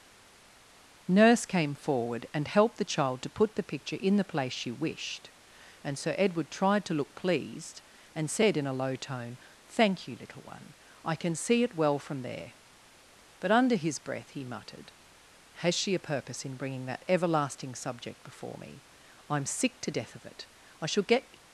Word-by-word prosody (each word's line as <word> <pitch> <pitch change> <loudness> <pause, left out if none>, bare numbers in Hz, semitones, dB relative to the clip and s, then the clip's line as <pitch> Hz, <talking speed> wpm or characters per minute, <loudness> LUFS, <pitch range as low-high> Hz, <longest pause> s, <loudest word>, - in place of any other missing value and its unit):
Nurse 220 +4 +9
came 155 -9 0
forward 120 -5 -2
and 150 -3 -2
helped 215 - +4
the 210 - 0
child 130 -7 -1
to 145 - -5
put 215 +7 +1
the 210 - -2
picture 155 -1 -7
in 195 +4 +3
the 195 - +3
place 135 -6 -3
she 125 - -4
wished; 150 +6 -6 0.5
and 140 -1 -5
Sir 160 -1 -2
Edward 170 -6 +1
tried 200 +1 +2
to 165 - -3
look 140 -3 -3
pleased, 160 - -3 0.3
and 155 -2 -3
said 215 -3 +4
in 145 -2 0
a 135 - -2
low 130 0 -2
tone, 125 -2 -8 0.3
"Thank 205 -9 +3
you, 125 -4 -10
little - - -16
one, - - -18 0.3
I 165 -1 -2
can 170 0 -2
see 235 +9 +3
it 245 - -4
well 150 -3 +3
from 140 -2 -8
there"; 125 - -10 0.9
but 185 - -1
under 245 +2 +7
his 165 - -1
breath - - -9
he 140 -2 -10
muttered, 120 -3 -13 0.6
"Has 175 +1 +1
she 190 +2 +1
a 170 - -2
purpose 130 -3 -5
in 135 -2 -8
bringing 130 -1 -7
that 125 -1 -7
everlasting 150 -7 +1
subject 125 -1 -9
before - - -13
me? - - -17 0.4
I'm 145 -1 -1
sick 255 - 0
to - - -4
death - - -5
of - - -18
it. - - -14 0.3
I - - -2
shall 205 - +1
get 245 +5 +1
155 Hz, 185 wpm, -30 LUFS, 135-195 Hz, 0.9 s, Nurse